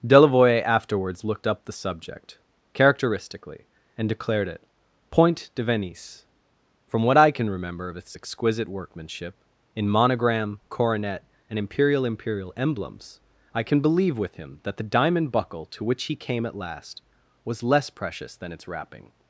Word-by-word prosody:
Delavoye 125 Hz, -3 st, +8 dB
afterwards 100 Hz, -5 st, -1 dB
looked 110 Hz, -1 st, -5 dB
up -, -, -2 dB
the -, -, -10 dB
subject, 90 Hz, -4 st, -10 dB, 0.3 s
characteristically, 135 Hz, -6 st, +1 dB, 0.3 s
and 110 Hz, -1 st, -3 dB
declared 110 Hz, -2 st, -2 dB
it 85 Hz, -, -12 dB, 0.5 s
Point 165 Hz, 0 st, +4 dB
de 125 Hz, -, -2 dB
Venise; 105 Hz, -8 st, -4 dB, 0.6 s
from 115 Hz, -, -1 dB
what 130 Hz, +5 st, +4 dB
I 155 Hz, 0 st, +9 dB
can 115 Hz, -6 st, -3 dB
remember 90 Hz, -1 st, -7 dB
of 90 Hz, -, -11 dB
its 90 Hz, -, -15 dB
exquisite 115 Hz, -1 st, -3 dB
workmanship, 85 Hz, -4 st, -11 dB, 0.3 s
in 105 Hz, -2 st, -2 dB
monogram, 110 Hz, -2 st, +2 dB
coronet, 110 Hz, -4 st, -2 dB, 0.2 s
and 110 Hz, -, -6 dB
imperial 140 Hz, +7 st, +1 dB
imperial 105 Hz, -5 st, -5 dB
emblems, 145 Hz, +3 st, -5 dB, 0.3 s
I 115 Hz, 0 st, -1 dB
can 145 Hz, +4 st, +2 dB
believe 165 Hz, -1 st, +2 dB
with 100 Hz, -4 st, -4 dB
him 75 Hz, -3 st, -16 dB
that 100 Hz, 0 st, -6 dB
the 110 Hz, -, -7 dB
diamond 160 Hz, +6 st, +2 dB
buckle 80 Hz, -1 st, -3 dB
to 105 Hz, -, -12 dB
which 125 Hz, +3 st, -1 dB
he 155 Hz, -, -4 dB
came 120 Hz, -4 st, -4 dB
at 115 Hz, -3 st, -7 dB
last 85 Hz, -4 st, -11 dB, 0.5 s
was 115 Hz, +1 st, -6 dB
less 145 Hz, +3 st, +3 dB
precious -, -, -10 dB
than -, -, -12 dB
its -, -, -16 dB
wrapping. -, -, -12 dB
115 Hz, 155 wpm, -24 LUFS, 100-130 Hz, 0.6 s, I